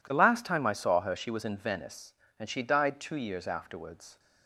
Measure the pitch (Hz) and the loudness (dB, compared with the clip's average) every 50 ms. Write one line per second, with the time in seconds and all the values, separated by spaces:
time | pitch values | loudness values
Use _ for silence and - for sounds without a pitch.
0 | _ - 131 151 185 226 240 233 - - 185 156 131 107 104 - - 104 90 87 | _ 0 4 6 6 6 6 2 -2 -2 -2 2 2 0 0 2 2 4 4 4
1 | 92 101 90 - - 120 113 110 - 110 101 98 - 110 98 85 69 58 - - | 4 2 -4 -4 -4 -6 -6 -4 -4 -4 -6 -4 -2 -4 -4 -4 -6 -12 -14 -16
2 | - - _ _ _ _ _ _ 110 - - 135 120 120 143 147 147 143 139 143 | -20 -20 _ _ _ _ _ _ -10 -8 -6 -6 0 2 2 4 4 2 0 -4
3 | - - 160 147 123 107 92 90 85 101 87 82 - - - 87 80 80 85 - | -10 -8 -6 -6 -4 -4 -6 -6 -4 -4 -6 -6 -6 -10 -14 -12 -12 -12 -14 -16
4 | - - - _ _ _ _ _ _ | -20 -20 -20 _ _ _ _ _ _